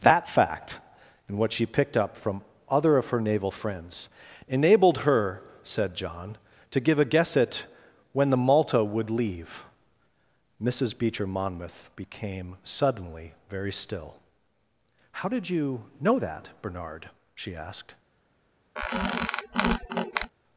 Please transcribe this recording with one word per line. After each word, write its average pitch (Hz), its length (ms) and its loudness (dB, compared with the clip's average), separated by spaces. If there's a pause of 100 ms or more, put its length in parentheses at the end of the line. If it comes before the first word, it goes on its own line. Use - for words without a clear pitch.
"That 165 260 6
fact, - 520 0 (480)
and 101 100 -8
what 110 160 0
she 117 120 0
picked 143 300 0
up 104 220 0
from 98 260 -6 (260)
other 147 280 4
of 120 100 0
her 120 140 -2
naval 104 300 0
friends, 90 580 -10 (400)
enabled 160 520 6
her," 107 420 2 (200)
said 95 320 -2
John, 87 440 -10 (320)
"to 139 100 0
give 143 180 4
a 147 60 4
guess 156 320 2
at 120 300 2 (480)
when 139 160 4
the 127 80 4
Malta 131 440 4
would 107 280 -2
leave," 107 560 -4 (920)
Missus 117 360 -2
Beecher 110 320 -2
Monmouth 95 680 -6
became 92 680 -10
suddenly 87 720 -4 (160)
very 98 220 -6
still. - 480 -10 (920)
"How - 160 -6
did 208 220 -4
you 139 400 -2 (100)
know 214 180 4
that, 80 320 -6 (120)
Bernard?" 85 480 -10 (260)
she - 180 -10
asked. 82 400 -14 (2750)